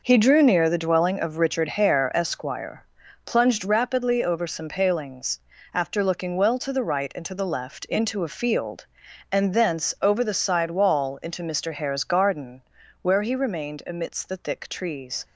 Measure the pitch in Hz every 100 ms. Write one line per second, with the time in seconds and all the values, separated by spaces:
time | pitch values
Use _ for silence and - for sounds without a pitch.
0 | - 247 226 302 285 180 160 170 165 165
1 | 175 196 165 156 160 - 160 - 208 139
2 | 135 - - - 147 120 107 - _ _
3 | - - - 233 247 214 190 214 247 254
4 | 247 240 175 165 170 - 160 185 190 170
5 | 139 131 - - _ - - 190 170 214
6 | 196 175 180 180 202 247 - 262 196 139
7 | 139 - 165 190 190 139 127 - - 208
8 | 226 208 160 - 240 180 110 98 - _
9 | - - - 196 196 196 214 165 - -
10 | 202 208 220 190 - 175 165 175 196 151
11 | 135 135 170 - 170 156 165 151 147 139
12 | - 175 202 156 127 127 _ _ - _
13 | 180 196 208 254 262 175 147 151 - 175
14 | 170 - - 190 - 139 - - 180 143
15 | 127 - -